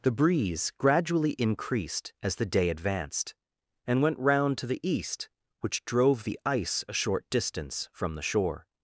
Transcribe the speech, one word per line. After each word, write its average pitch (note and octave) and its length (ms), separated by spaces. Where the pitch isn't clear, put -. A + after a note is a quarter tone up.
The C3 80
breeze A#2 680
gradually D#3 520
increased A2 800
as G2 140
the A#2 100
day F2+ 240
advanced, E2 640
and B2+ 160
went D3+ 160
round C#3 400
to - 80
the A#2+ 160
east, - 460
which - 240
drove B2 400
the - 220
ice B2+ 420
a G#2+ 60
short - 360
distance - 640
from D#2+ 240
the D2+ 60
shore. E2+ 440